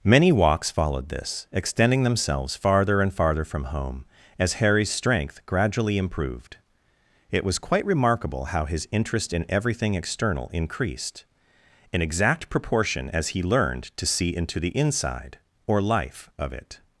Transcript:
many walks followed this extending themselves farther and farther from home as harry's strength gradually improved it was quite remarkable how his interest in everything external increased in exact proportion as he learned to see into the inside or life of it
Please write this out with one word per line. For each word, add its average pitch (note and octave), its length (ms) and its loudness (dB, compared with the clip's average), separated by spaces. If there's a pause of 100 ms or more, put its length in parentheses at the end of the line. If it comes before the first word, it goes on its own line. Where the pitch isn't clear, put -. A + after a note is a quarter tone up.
many C#3+ 280 8
walks D#2+ 400 4
followed C#2+ 380 -2
this - 420 -8
extending A#2 500 2
themselves D#2+ 540 0
farther G2 460 4
and G2 120 0
farther D#2+ 320 2
from D2 200 -6
home C2+ 400 -6 (340)
as F#2 140 2
harry's G#2 360 2
strength - 560 -2
gradually G#2 540 0
improved C#2+ 580 -4 (720)
it - 140 0
was F#2+ 160 0
quite - 260 0
remarkable A#2 600 0
how D#2 200 -2
his D#2 260 -4
interest A2 400 0
in E2 160 0
everything G#2 460 0
external F2 580 -2
increased - 720 -4 (680)
in F2+ 80 2
exact F2+ 480 0
proportion A2 600 -2
as D#2+ 180 -2
he F#2 140 -4
learned F2 540 -2
to E2+ 100 -4
see E2+ 280 -2
into E2+ 240 -4
the E2+ 160 -4
inside C2 600 -2 (300)
or G#2 160 2
life G2 560 -4
of C#2+ 120 -4
it - 300 -16 (200)